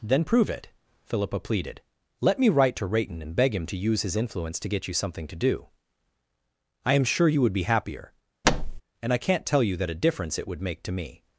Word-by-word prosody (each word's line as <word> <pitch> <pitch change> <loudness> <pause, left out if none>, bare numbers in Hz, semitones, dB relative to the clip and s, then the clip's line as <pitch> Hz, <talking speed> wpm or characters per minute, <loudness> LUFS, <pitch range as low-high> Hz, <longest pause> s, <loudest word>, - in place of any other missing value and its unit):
"Then 135 +8 +3
prove 230 +6 +3
it," - - -7 0.4
Philippa - - -2
pleaded. - - -4 0.4
"Let - - +3
me 255 -3 +6
write 135 -8 +4
to 100 - -3
Rayton 100 -5 -1
and 80 +2 -10
beg 130 +2 +4
him 85 -5 -3
to 95 - -5
use 110 +3 +1
his 100 -1 -2
influence 95 -7 -3
to - - -5
get 100 -2 -3
you 90 - -6
something 85 -5 -2
to 85 - -12
do. 80 - 0 1.2
I 135 +3 +4
am 140 - +5
sure 165 +6 +4
you 150 -2 +2
would 120 -5 +3
be 95 -2 0
happier, 110 +3 -1 0.9
and 120 +2 0
I - - +3
can't 185 +7 0
tell 145 -3 +4
you 100 -6 +1
that 90 -1 -3
a - - -3
difference 85 - 0
it - - -6
would - - -7
make 85 -3 -5
to - - -5
me." 90 -3 -7
105 Hz, 225 wpm, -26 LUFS, 90-130 Hz, 1.2 s, me